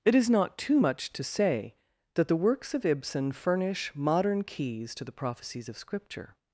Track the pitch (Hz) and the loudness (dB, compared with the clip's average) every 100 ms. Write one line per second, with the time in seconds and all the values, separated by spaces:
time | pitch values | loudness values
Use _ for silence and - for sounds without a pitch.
0 | 214 254 233 220 - - - 294 151 131 | 6 4 6 4 2 -4 2 4 4 0
1 | - - 135 - 202 120 107 _ _ _ | -8 -8 -6 0 2 2 -4 _ _ _
2 | _ - 160 165 196 269 - 285 180 143 | _ 0 2 4 2 0 -2 -2 0 0
3 | - 139 135 135 - 185 185 190 - 147 | -2 -2 -2 -2 -2 0 0 -4 -8 -2
4 | 147 165 202 202 196 - 135 113 113 - | 0 2 2 -2 -4 -6 -6 -6 -10 -10
5 | 123 - 127 120 - 123 117 110 - 202 | -12 -6 -8 -6 -10 -10 -10 -12 -8 -10
6 | _ - 82 _ _ | _ -14 -14 _ _